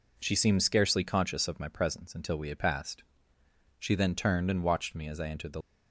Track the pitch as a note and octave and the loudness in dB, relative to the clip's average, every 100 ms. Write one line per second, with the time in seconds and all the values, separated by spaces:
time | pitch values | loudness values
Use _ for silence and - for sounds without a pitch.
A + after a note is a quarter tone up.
0 | _ _ - G2+ A2 G2 - A2 G2+ G2 | _ _ -2 2 4 4 4 4 4 2
1 | F2+ G2 F2+ D2 - E2 D2+ - E2 - | 2 0 0 -2 -4 -4 -10 -2 -2 -2
2 | E2+ F2+ D#2+ D#2 D2 D2+ F2+ C#2 - - | -12 -10 -4 -4 -4 0 0 0 -8 -14
3 | _ _ _ _ _ _ _ _ - G2 | _ _ _ _ _ _ _ _ -2 2
4 | F#2+ F2 G#2+ F2+ F2+ F#2+ F2 E2+ - D#2+ | 2 2 2 2 2 2 2 0 -2 -8
5 | D#2 D#2 D#2 D#2 D#2+ D#2+ - _ _ | -8 -6 -6 -6 -6 -8 -10 _ _